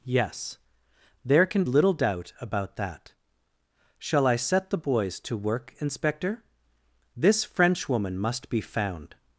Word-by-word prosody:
"Yes; 125 -5 -2 0.7
there 150 +8 +6
can 195 0 +1
little 150 +7 +4
doubt 105 - -2
about 100 -5 -5
that. - - -8 0.8
Shall 145 -4 +2
I 125 - +4
set 185 +10 0
the 200 - 0
boys 115 - -1
to 120 - -5
work, 115 +5 -4
Inspector? 155 - -2 0.7
This 210 - +5
Frenchwoman 130 - +1
must 120 +7 -3
be 115 - 0
found." 95 -9 -5
130 Hz, 130 wpm, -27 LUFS, 110-175 Hz, 0.8 s, there